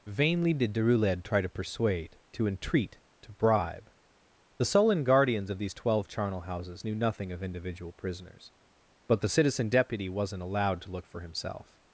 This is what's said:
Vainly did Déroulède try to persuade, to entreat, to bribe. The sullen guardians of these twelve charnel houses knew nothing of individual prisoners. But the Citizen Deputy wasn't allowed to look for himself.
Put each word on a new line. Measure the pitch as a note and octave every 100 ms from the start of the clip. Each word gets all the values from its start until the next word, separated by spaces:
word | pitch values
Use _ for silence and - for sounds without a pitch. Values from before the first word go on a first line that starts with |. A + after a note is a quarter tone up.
Vainly | G#2 G2+ D3+ F3 E3+
did | D3+ A#2
Déroulède | A2 A2+ A#2+ G2+ F2+
try | - G2+
to | F#2
persuade, | - F#2 - A2+ F2+ D#2+ - _
to | - G#2+
entreat, | G2 - D#3 F#2+ - _ _
to | -
bribe. | G2+ A2 A2 E2+ E2 - _ _ _ _ _ _ _
The |
sullen | A#2+ G3+ A3 F#3
guardians | B2+ C3 C3+ A2 G2
of | F#2+
these | G2+
twelve | - A#2 G#2+ -
charnel | - G2+ F#2
houses | E2+ F2+ F2+ F2
knew | A2+ G#2+
nothing | A#2 - F#2+
of | F2
individual | F#2 F2 F2+ F2 F2
prisoners. | - F#2+ F2 F2 - - _ _ _ _ _ -
But | A2+
the | G#2+
Citizen | - C#3+ - A2
Deputy | B2 B2+ G#2+ F#2+
wasn't | F#2+ G2+ F#2+
allowed | F2+ G2+ G2+ F2+
to | F2+
look | F2+ -
for | -
himself. | F2 E2 - - - _ _